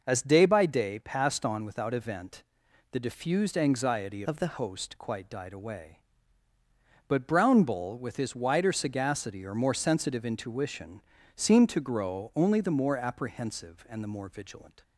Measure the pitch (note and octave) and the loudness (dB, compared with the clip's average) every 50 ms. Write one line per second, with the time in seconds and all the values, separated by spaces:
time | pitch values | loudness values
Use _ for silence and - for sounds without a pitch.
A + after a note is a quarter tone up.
0 | _ C3 B2+ A#2+ - C3+ D3+ D#3+ F#3 F3+ G#3+ G#3 G3+ E3 B2+ B2+ A2 G2 G#2 A2 | _ 2 0 0 4 6 8 8 8 8 8 4 4 4 2 0 0 0 -4 -8
1 | _ - - C3+ C3+ C#3+ - - - A#2+ G#2+ G#2+ G#2+ G#2+ - - G#2+ A2+ B2 B2 | _ -6 -2 0 0 0 0 -2 -4 -4 -4 -4 -6 -6 -6 -6 -4 -4 -4 -4
2 | A2 A#2 G#2 F2+ F2 - - - _ _ _ _ _ _ _ _ _ _ - B2+ | -4 -6 -10 -10 -12 -16 -18 -20 _ _ _ _ _ _ _ _ _ _ -6 -4
3 | A#2+ A#2 - - - E3 F3 G3 G#3+ F#3+ - F3 D3+ C#3+ C3+ A#2+ B2+ C3 A#2+ G#2+ | -4 -4 -6 -6 -4 -2 0 0 0 0 0 2 2 2 2 2 2 0 0 0
4 | G2 G2 G#2 G2+ G2+ D3+ D3+ - F3+ D#3+ - - B2+ G2 F#2+ - - - - _ | -4 -6 -8 -6 -6 -6 -4 -4 -4 -6 -4 -6 -6 -6 -6 -10 -12 -12 -14 _
5 | - - A2+ G2 F#2+ - A#2 G2+ F#2 F#2 G2 G2 G2+ A2+ G#2+ F#2 D#2+ D#2 D#2+ _ | -8 -8 -8 -8 -8 -12 -12 -12 -12 -12 -14 -12 -10 -10 -10 -10 -12 -18 -20 _
6 | _ _ _ _ _ _ _ _ _ _ _ _ _ _ _ _ _ _ _ _ | _ _ _ _ _ _ _ _ _ _ _ _ _ _ _ _ _ _ _ _
7 | _ _ C#3+ C3+ B2 - D#3+ E3+ G#3 C4 C4+ A3+ F3 B2 G#2 F2 F2+ F#2 A2 B2 | _ _ -2 -2 0 2 4 4 6 8 8 6 6 4 0 -4 -4 -6 -8 -8
8 | B2 A#2+ - - C3+ A#2+ - A#2+ A#2+ B2+ C#3 E3+ F3+ F#3+ D#3+ - - C3+ B2 C3 | -10 -8 -4 -4 -4 -4 -4 -4 -2 0 0 2 2 0 0 0 -4 -4 -2 -2
9 | C3 C#3+ D3 - - A#2 G2 F#2+ F#2+ F#2+ G2+ A2+ B2+ C3+ A#2+ - - E3 D#3+ D#3 | -2 -2 -2 -4 -6 -8 -10 -10 -10 -6 -4 0 0 0 0 0 0 0 0 2
10 | - D3+ C3 A#2 A2 A#2+ A2+ G#2+ - A#2+ A2+ B2+ C#3+ - - - - D#2 F2+ - | 0 -4 -4 -4 -4 -4 -6 -6 -8 -8 -6 -6 -6 -6 -6 -12 -14 -16 -16 -20
11 | _ _ _ _ - _ _ - - - G#3+ A#3+ A#3+ - - E3+ C3+ C3 A#2+ A2 | _ _ _ _ -20 _ _ -4 4 6 8 8 8 6 4 -2 -2 0 -2 -2
12 | G2 F#2 F#2 F#2+ G#2 A#2 _ D3+ E3 G3+ G#3+ G#3+ G3 F#3 D#3 C3+ C3+ C#3+ C#3+ B2+ | -2 -4 -6 -6 -10 -6 _ 2 2 4 4 2 0 0 0 0 2 0 -2 -2
13 | B2 B2 - - C#3 A#2 - - A#2+ A2 - - - E2 E2+ - - - A#2 A2 | -4 -6 -6 -6 -8 -8 -6 -6 -8 -8 -8 -10 -14 -16 -18 -20 -18 -12 -10 -10
14 | G#2+ G#2 G#2 G2+ G2 F#2 - G#2+ G2 - - - D#2+ - _ - _ _ _ | -8 -8 -8 -10 -10 -12 -12 -14 -14 -14 -18 -20 -20 -20 _ -20 _ _ _